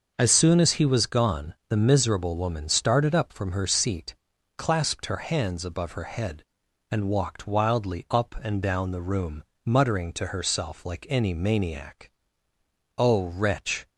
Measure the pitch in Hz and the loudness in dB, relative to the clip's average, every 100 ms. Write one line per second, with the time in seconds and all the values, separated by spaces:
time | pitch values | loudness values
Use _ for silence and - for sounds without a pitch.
0 | _ - 120 - 165 170 165 - 147 127 | _ 0 4 6 6 6 4 2 2 2
1 | - 120 117 76 78 - _ 107 113 143 | 2 2 2 0 -6 -14 _ 2 6 4
2 | 117 101 87 85 90 78 78 - 117 127 | 4 0 -2 -4 -4 -4 -2 0 2 2
3 | 151 165 - - 98 95 95 - 127 85 | 2 0 -2 -6 -4 -2 0 0 0 -4
4 | - - _ _ _ - - 160 147 - | -10 -20 _ _ _ -6 0 0 0 -4
5 | - 98 - 165 101 87 90 82 87 - | -6 -8 -2 -2 -2 -4 -6 -6 -6 -8
6 | 82 - 107 76 _ _ _ _ _ 110 | -10 -6 -8 -8 _ _ _ _ _ -4
7 | 98 101 90 - - 104 107 120 101 87 | 0 -2 -4 -8 -2 0 2 0 -2 -8
8 | - 120 117 - 113 101 98 92 95 90 | -2 -2 -2 -6 -4 -2 0 -2 -2 -4
9 | 87 98 87 76 - _ - 123 127 98 | -2 -2 -2 -8 -16 _ 0 2 2 0
10 | 85 - 92 92 - - 82 - 90 87 | -4 -6 -6 -4 -4 -4 -6 -10 -10 -10
11 | - 131 104 82 95 110 90 71 71 - | -4 0 0 0 0 2 0 -6 -14 -18
12 | - _ _ _ _ _ _ _ _ - | -20 _ _ _ _ _ _ _ _ 0
13 | 123 107 87 90 104 90 - - - | 4 4 0 0 0 0 -4 -8 -8